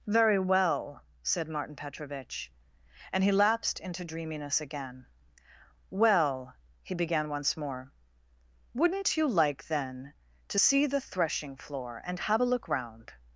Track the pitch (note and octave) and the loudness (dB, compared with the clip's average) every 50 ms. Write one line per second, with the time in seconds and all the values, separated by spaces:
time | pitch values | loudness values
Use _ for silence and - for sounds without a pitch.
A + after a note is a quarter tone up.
0 | _ G#3+ G#3 A3+ A3+ A3 G3+ G3 F#3+ F#3 F#3 F#3+ F#3+ F3 D3+ C3 G2+ C3 C#3+ - | _ 2 2 4 6 6 4 4 4 4 4 4 4 4 2 0 -2 -6 -10 -14
1 | - - - - _ - - F3+ D#3+ D3+ D#3+ D3+ C3+ - D3+ - D3 D3 - - | -20 -20 -20 -8 _ -4 -2 -2 -2 -4 -4 -4 -4 -6 -8 -8 -8 -8 -8 -8
2 | D3+ C3+ C#3+ C#3 B2+ - - - - - _ - - _ - - - - - - | -8 -6 -6 -8 -8 -8 -10 -10 -10 -12 _ -20 -20 _ -20 -20 -20 -20 -20 -20
3 | - - - F#3+ F#3+ G3+ G3 G3 G3+ G#3 A3+ A3+ - - - - - F#3 E3+ - | -12 -4 0 2 4 4 6 6 6 4 4 2 -2 -4 -4 -4 -6 -8 -6 -6
4 | F3+ E3 D#3+ E3 E3 D#3+ D#3 D3+ D3 C#3+ - - D#3 C#3 - C#3+ C3+ B2+ B2+ B2+ | -6 -6 -6 -6 -4 -4 -4 -4 -4 -2 -2 -4 -4 -4 -4 -4 -4 -6 -8 -12
5 | B2+ - _ _ - - _ - _ - - - - _ _ _ _ _ F#3 F#3+ | -16 -20 _ _ -20 -20 _ -20 _ -20 -20 -20 -20 _ _ _ _ _ 2 4
6 | A3 A3+ G#3 F3+ D#3 C#3+ C3+ C3 B2+ B2+ - - _ - - _ _ - F#3 E3+ | 6 6 8 6 6 4 2 -2 -6 -10 -16 -20 _ -20 -20 _ _ -6 -2 0
7 | E3+ D#3 E3 D#3 D3+ D3+ D3 C#3+ C#3+ - - D#3+ D3+ C#3+ C3 B2+ B2+ C3+ _ _ | 0 2 2 0 0 0 -2 -2 -2 -2 -2 -2 -4 -4 -4 -6 -8 -12 _ _
8 | _ _ _ _ _ _ _ _ _ _ _ _ _ _ - A#3 D#4+ E4+ F4+ G4 | _ _ _ _ _ _ _ _ _ _ _ _ _ _ -2 0 2 2 2 0
9 | G4 - - D#4 D#4 C#4+ G#3 F3 D#3 D3 D3 - - - D#3+ D3 C3+ C3 B2+ B2+ | -2 -2 0 2 0 2 4 4 4 2 2 -4 -6 -2 -2 -2 -2 -2 -6 -8
10 | C3 C#3 - _ _ _ _ _ _ _ - G3+ - - C#4 C#4 C#4+ C4+ C#4 C#4 | -10 -12 -16 _ _ _ _ _ _ _ -2 0 2 2 4 2 2 2 0 -4
11 | - - - F#3 E3+ D3 - - D#3 C#3 C3+ C3 - - C#3+ C3+ B2+ A#2+ A#2 A2+ | -4 -4 0 0 0 0 0 -6 -6 -8 -12 -14 -10 -6 -6 -6 -4 -6 -8 -8
12 | - F3 F3+ F3 - - G#3+ A3+ B3 B3 B3 A#3+ - - D3+ C3 B2 A#2 A2+ A2+ | -6 -6 -4 -4 0 0 2 2 2 2 0 -2 0 -2 -2 -2 -2 -6 -12 -14
13 | A2+ - - - - - - | -18 -20 -20 -20 -20 -20 -20